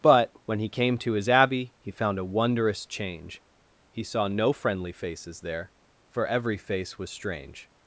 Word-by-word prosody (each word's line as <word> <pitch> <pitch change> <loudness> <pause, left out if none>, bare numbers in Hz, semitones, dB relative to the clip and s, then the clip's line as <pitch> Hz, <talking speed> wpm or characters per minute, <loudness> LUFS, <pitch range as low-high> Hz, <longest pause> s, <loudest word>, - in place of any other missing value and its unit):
But, - - +8
when 110 -1 -2
he 110 0 -2
came 125 +3 +2
to 120 -2 -1
his 105 +2 -1
Abbey, 130 -1 +6
he 100 - -10
found 100 0 -1
a 95 - -3
wondrous 110 +2 +1
change; 90 -6 -8 0.5
He 115 - -6
saw 105 -2 0
no 105 +5 +3
friendly 90 -10 -2
faces 85 -1 -9
there, 85 -1 -7 0.4
for - - -1
every 120 -3 0
face 95 -1 -5
was - - -8
strange. - - -9
105 Hz, 175 wpm, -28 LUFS, 95-120 Hz, 0.5 s, But